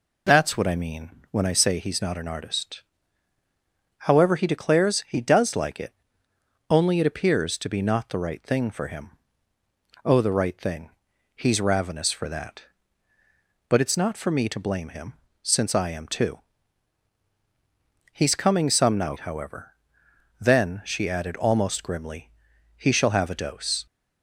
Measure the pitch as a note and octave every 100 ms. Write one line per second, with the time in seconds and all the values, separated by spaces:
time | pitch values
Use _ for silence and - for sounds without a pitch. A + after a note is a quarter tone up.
0 | _ _ - D3+ - - F#2 F2 E2+ D#2+
1 | D#2+ - _ A2 F#2+ E2+ G2+ F2 G2 F2
2 | F2+ F2 E2 D#2+ D2+ - - - _ _
3 | _ _ _ _ _ _ _ _ _ _
4 | - D3 F3+ F3 F3 D#3 - D#3 G3 G3+
5 | - A#2+ A#2+ E3 A#3 - D2+ - D2 _
6 | _ _ _ _ _ _ _ D#3+ F3 F3
7 | D#3 - F#3+ C3 D#2+ - G#2 G#2 G2+ A2+
8 | - F#2 F2 D#2 - C3 A#2 - C#2 D#2
9 | D2 _ _ _ _ _ _ _ _ -
10 | C#3 C3 A2 F#2+ F#2 - G2 E2 D#2+ _
11 | _ _ _ - C3 G#2+ G2+ G2 F#2 D#2+
12 | D2 - D2 D#2 - - - _ _ _
13 | _ _ _ _ _ _ _ A#2+ C3 -
14 | G3 - F#3 D3+ A2 - G2 F#2 D#2+ D2+
15 | E2+ - _ _ - - A2 G2+ F2+ D#2+
16 | D#2+ - A2 - _ _ _ _ _ _
17 | _ _ _ _ _ _ _ _ _ _
18 | _ - D3+ - G3 G3 D3+ - A#2+ G#2
19 | E2+ C#2 - D#2 D2 - - _ _ _
20 | _ _ _ _ A2+ C3 F2+ G2 - -
21 | F#2+ F2+ F2 E2+ A#2 A2+ G2 - - F2
22 | D#2+ E2 - _ _ _ _ _ C3+ B2
23 | A#2+ G#2 F2 F2 D2+ - - - - _
24 | _ _